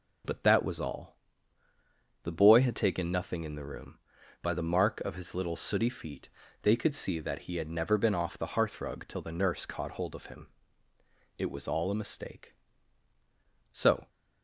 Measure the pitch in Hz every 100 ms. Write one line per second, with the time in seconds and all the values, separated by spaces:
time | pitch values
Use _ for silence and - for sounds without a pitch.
0 | _ _ - - 104 107 - 80 69 -
1 | - _ _ _ _ _ _ _ _ _
2 | _ _ - 87 101 113 131 117 104 92
3 | 85 90 - 85 80 73 71 65 69 -
4 | _ _ - _ 87 85 82 87 107 -
5 | 98 90 87 90 87 82 - 98 117 -
6 | 80 69 - - - _ 104 110 156 -
7 | - 82 76 73 - 85 78 82 82 107
8 | 110 92 85 - - - - - 69 -
9 | - 92 82 82 95 80 - - 73 -
10 | 87 73 - - - _ _ _ _ _
11 | _ _ _ - 92 71 73 78 90 107
12 | 104 - - - - _ _ _ _ _
13 | _ _ _ _ _ _ _ - - -
14 | - _ _ _